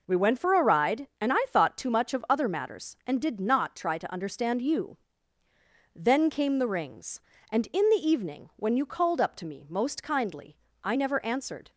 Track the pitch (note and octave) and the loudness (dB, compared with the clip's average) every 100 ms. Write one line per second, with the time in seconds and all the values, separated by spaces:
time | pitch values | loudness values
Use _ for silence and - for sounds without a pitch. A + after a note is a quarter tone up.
0 | - F3+ G3 B3+ F4+ F#4+ B3+ D3+ D3 A3+ | 0 2 2 2 2 4 4 4 2 -2
1 | C#4 _ A3 D4 C5 G#3 E3 - B3+ A3+ | -8 _ 0 0 2 2 2 0 -2 0
2 | B3+ B3+ - C4+ B3 D#3+ B2+ F#2+ - - | 0 -4 0 0 0 -2 -6 -12 -16 -14
3 | - B3+ D#4 G#3 F#3+ C4 D#3 - F3+ D#3+ | -4 -2 -2 -2 0 2 0 -4 -4 -4
4 | - F3+ G3 - A#3+ A#3+ C4 D4+ - - | -6 -6 -8 -4 -2 -2 0 -2 -4 -12
5 | _ _ _ _ _ _ _ _ _ - | _ _ _ _ _ _ _ _ _ -2
6 | E3+ C#4 D#4+ D4 C#4+ C4+ A#3+ F#3 C#3+ G#2+ | 2 4 4 2 0 0 0 -2 -6 -12
7 | - - _ _ _ A3+ A3+ F4+ G#4+ G#4 | -16 -16 _ _ _ -2 0 2 4 4
8 | D#4 D4+ F3+ D3 - _ G#3+ B3 C#4 - | 4 0 0 -8 -18 _ 0 0 0 0
9 | E4+ E4+ D3 - E3 C3+ C#3+ F3 C4 - | 0 2 0 -2 -12 -12 -6 -2 -2 -4
10 | - C#4+ A3 D3+ - - _ _ F#3+ C4 | -4 -2 -2 -6 -16 -20 _ _ -2 0
11 | C4+ C#4 A3 B3+ - D3 - | 0 -2 -2 -4 -6 -12 -12